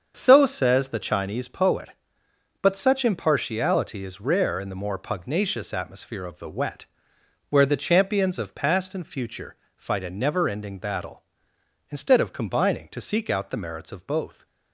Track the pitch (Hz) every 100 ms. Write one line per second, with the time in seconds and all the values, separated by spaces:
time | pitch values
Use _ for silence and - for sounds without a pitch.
0 | _ - - 277 277 - 127 127 135 110
1 | - 101 98 113 123 - 190 104 - -
2 | _ _ _ _ _ _ 196 196 262 269
3 | 240 185 - 143 - 110 147 175 110 101
4 | 95 90 110 185 160 87 98 95 104 95
5 | - 95 95 160 208 - 98 95 90 95
6 | - 101 90 78 80 95 139 - - _
7 | _ _ _ _ _ 143 139 143 - 175
8 | 190 202 190 185 101 - 143 185 185 190
9 | 165 139 120 - 78 _ _ _ - 104
10 | 90 95 131 170 147 104 104 95 104 95
11 | 82 - _ _ _ _ _ _ _ 147
12 | - 247 104 - 104 123 190 151 - -
13 | - 220 226 101 - 120 87 82 - 92
14 | - 151 101 - _ _ _